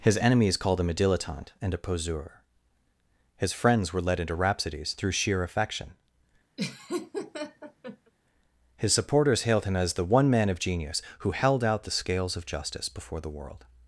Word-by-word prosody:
His 110 -2 +5
enemies 115 -5 +5
called 95 -1 0
him 85 -1 0
a 85 - -3
dilettante 95 -1 -1
and 95 -3 -3
a - - -3
poseur. 85 -4 -6 0.9
His - - -1
friends 115 -8 +3
were 90 - -2
led 90 +1 0
into 85 -1 -3
rhapsodies 95 +4 -1
through 95 -2 -3
sheer 95 0 +1
affection. 110 +5 -3 2.9
His - - +3
supporters 145 0 +4
hailed 110 -3 +2
him 95 -1 -1
as 90 -1 +1
the 90 -2 -2
one 130 +7 +6
man 110 -5 +4
of 90 -2 -3
genius 85 -5 -2 0.2
who - - -1
held 135 -2 +2
out 110 -1 +1
the 95 - -10
scales 90 0 -1
of 85 - -10
justice - - -5
before 80 - -11
the 80 - -9
world. 75 -3 -14
95 Hz, 165 wpm, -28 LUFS, 85-110 Hz, 2.9 s, one